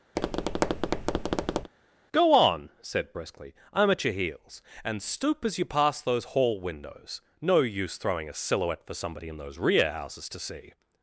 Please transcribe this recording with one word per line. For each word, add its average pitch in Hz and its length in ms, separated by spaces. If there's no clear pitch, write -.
"Go 320 200
on!" 90 380
said, - 320
briskly. 78 400
"I'm 196 200
at - 120
your 110 120
heels. 87 480
And 110 200
stoop - 420
as 202 140
you 175 80
pass 147 340
those 123 320
hall 120 260
windows. 78 640
No 170 220
use 98 380
throwing 82 320
a - 40
silhouette 90 520
for - 80
somebody 80 340
in 78 80
those 71 220
rear 117 320
houses 76 400
to 90 80
see... - 340